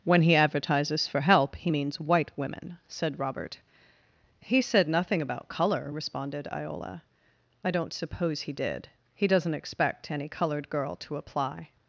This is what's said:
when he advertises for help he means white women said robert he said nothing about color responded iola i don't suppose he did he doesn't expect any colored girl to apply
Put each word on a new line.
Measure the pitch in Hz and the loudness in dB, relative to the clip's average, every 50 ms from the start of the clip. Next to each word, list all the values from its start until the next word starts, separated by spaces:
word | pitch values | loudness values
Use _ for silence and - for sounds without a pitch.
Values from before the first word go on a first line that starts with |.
| _ | _
when | 170 175 175 160 | 6 6 8 8
he | 170 165 | 8 8
advertises | 151 151 147 - 147 - - 147 143 143 - 156 156 - | 8 6 6 4 -2 0 2 0 0 2 0 -2 -2 -2
for | - - 147 | -2 -2 0
help | 139 170 196 156 139 139 - | 4 6 6 6 6 2 -2
he | - - | -4 -2
means | 175 156 143 143 143 - - | 0 0 0 0 -4 -6 -6
white | 156 147 175 170 151 - _ | 0 2 2 2 2 -2 _
women | - 139 - - - - 180 175 - _ | -6 -6 -6 -6 -10 -12 -14 -14 -16 _
said | _ - - 170 156 143 151 | _ -6 -4 -4 -4 -2 -4
robert | 139 135 135 - 82 - - - _ _ _ _ _ _ _ _ _ _ _ _ _ _ _ _ - | -6 -6 -4 -8 -10 -10 -12 -16 _ _ _ _ _ _ _ _ _ _ _ _ _ _ _ _ -4
he | - 247 262 | 2 2 2
said | 247 - - 208 170 | 2 4 4 2 4
nothing | 151 160 170 180 - 214 165 147 | 4 2 0 2 2 0 -2 0
about | 127 127 - - _ | -2 -6 -8 -8 _
color | - - 165 208 196 127 135 143 | -2 0 2 2 2 0 -2 -6
responded | 147 156 - - - 139 135 143 143 147 139 - | -8 -8 -8 -8 -6 -6 -6 -6 -8 -8 -8 -8
iola | - 151 151 156 156 - - - 185 170 _ _ _ _ _ _ _ _ _ _ _ _ | -8 -6 -6 -6 -8 -8 -8 -10 -10 -12 _ _ _ _ _ _ _ _ _ _ _ _
i | - 185 | -4 -2
don't | 175 175 165 156 | -2 -2 -4 -4
suppose | - - 175 - - - 180 165 151 143 | -6 -8 -8 -8 -4 -2 -2 -2 -2 -4
he | - - | -6 -8
did | 139 139 135 95 69 64 - - _ _ _ _ _ | -6 -4 -4 -4 -4 -6 -8 -14 _ _ _ _ _
he | _ 202 185 | _ 2 4
doesn't | 190 180 - 170 156 | 4 2 2 0 -4
expect | 143 - - - - 160 127 - _ - - | -4 -6 -10 -2 -2 0 -2 -2 _ -8 -8
any | 156 143 139 | -6 -6 -6
colored | 156 - - 180 160 147 147 143 _ | -8 -4 -2 -2 -2 -2 -4 -4 _
girl | - 147 135 147 175 | -4 -4 -2 -4 -6
to | _ - - 151 | _ -8 -8 -8
apply | 147 - - - 147 135 135 151 165 160 - _ _ _ | -8 -8 -6 -4 -2 -2 -2 -4 -10 -14 -16 _ _ _